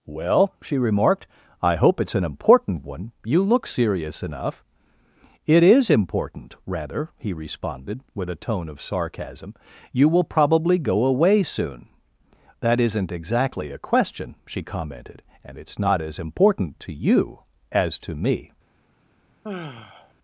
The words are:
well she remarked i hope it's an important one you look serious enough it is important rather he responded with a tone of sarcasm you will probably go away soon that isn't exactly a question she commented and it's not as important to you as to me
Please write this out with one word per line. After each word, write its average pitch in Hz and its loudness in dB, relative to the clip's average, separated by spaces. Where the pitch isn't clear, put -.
well 90 2
she 139 -2
remarked 113 2
i 87 2
hope 120 2
it's 101 -4
an 98 2
important 90 2
one 76 -10
you 147 0
look 220 0
serious 95 -2
enough 78 -8
it 160 6
is 220 6
important 82 0
rather 87 -6
he 104 -6
responded 78 -8
with 95 -4
a 87 -10
tone 92 -4
of 73 -12
sarcasm 85 -8
you 139 4
will 170 4
probably 160 2
go 110 0
away 165 4
soon 69 -6
that 117 2
isn't 104 0
exactly 87 -4
a 67 -12
question - -2
she 92 -6
commented 76 -10
and 71 -16
it's - -14
not 98 2
as 78 -8
important 92 0
to - -12
you 92 0
as 92 0
to - -8
me 101 -4